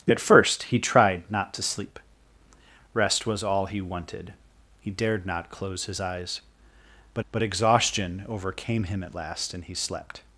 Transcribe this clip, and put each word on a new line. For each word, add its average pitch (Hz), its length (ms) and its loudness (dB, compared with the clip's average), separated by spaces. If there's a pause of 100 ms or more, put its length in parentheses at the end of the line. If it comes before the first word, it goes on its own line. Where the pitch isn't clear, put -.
At 117 120 4
first - 440 6
he 123 160 0
tried 95 500 4
not 101 240 -2
to - 80 -8
sleep. - 380 -6 (920)
Rest 104 320 2
was 107 180 -2
all 98 220 2
he 101 160 -4
wanted; 87 520 -8 (460)
he 107 120 -6
dared 110 340 -2
not 87 240 -4
close 95 360 -8
his 98 160 -8
eyes. 90 400 -6 (720)
But 113 180 -4
but 113 120 0
exhaustion 101 880 2
overcame 107 560 -4
him 92 180 -4
at 85 120 -12
last, 80 400 -8
and 87 100 -10
he 92 100 -12
slept. - 460 -8 (160)